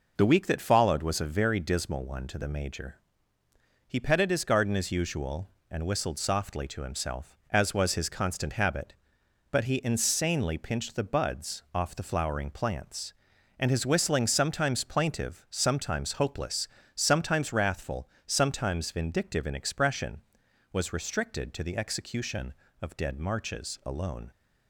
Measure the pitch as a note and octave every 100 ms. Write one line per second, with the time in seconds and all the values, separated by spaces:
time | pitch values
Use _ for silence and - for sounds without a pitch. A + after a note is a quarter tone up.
0 | _ - G2+ F3+ - D3 - A#2 A2+ D2+
1 | D#2+ D#2+ D#2 E2+ A2 G#2+ D#2+ F2 - C#2
2 | C2 C2+ C2+ D2 C#2+ D2 C#2+ - C2+ -
3 | _ _ _ _ _ _ _ _ _ B2+
4 | - D#3+ F#3+ F3 - A2 G2+ G2 F2 F2+
5 | E2+ - C2+ D2+ F#2+ _ _ D#2+ E2 G2+
6 | F#2+ D2 - G2 G2 D2+ C#2 - C2+ -
7 | C#2+ B1+ - _ _ G#2+ G2+ G2+ F#2 -
8 | E2 - F#2+ - D#2 - G2 C#2+ - -
9 | _ _ _ _ _ C3+ A#2 C3 B2 A#2
10 | - - D#3+ E3 F2 D#2+ - A#2 - -
11 | G2+ D3 C#2 C2 - - _ F2+ F2 -
12 | - F2+ D#2+ D2 C#2+ - A#2+ D2+ - -
13 | - _ _ _ _ - C3 C3 B2 E3
14 | - C#3+ A2+ - D3 D#3+ D3+ B2 - -
15 | D#3+ - B1+ - _ - - C#3 - D2
16 | C#2+ - C#3 - C2+ - - - _ -
17 | - D3 - D#3 C#3+ A2+ G2+ F#2 - C2
18 | - _ - - C#3 - G#2+ E2+ E2+ E2+
19 | E2 F#3 - E2+ D2 C#2 - - C#3 -
20 | A1+ D2+ _ _ _ _ _ F#2+ F2+ E2+
21 | - - A3+ - B1 - E2+ G2+ G#2+ -
22 | - A#2+ A#2 G#2 B1+ - _ _ E2+ -
23 | D2+ C2+ E2+ A2 - A1+ - - - C#2+
24 | F#2 B1 A#1 _ _ _